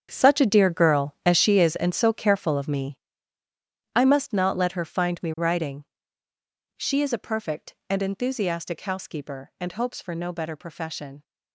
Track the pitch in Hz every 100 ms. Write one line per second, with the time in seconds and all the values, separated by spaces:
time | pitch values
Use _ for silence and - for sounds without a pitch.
0 | _ - 262 294 240 208 190 165 170 147
1 | 143 _ 175 175 - 202 170 - 175 -
2 | 226 220 214 202 - 143 143 139 135 135
3 | _ _ _ _ _ _ _ _ _ 233
4 | 262 285 - 202 185 175 180 180 165 -
5 | 175 175 165 160 165 175 151 139 - _
6 | _ _ _ _ _ _ _ _ - 269
7 | 285 220 - 220 - 151 - _ _ 196
8 | 190 196 254 254 185 170 - 165 - 190
9 | - 151 139 135 135 _ 180 202 247 -
10 | - 165 175 170 160 156 170 - 160 -
11 | 139 147 _ _ _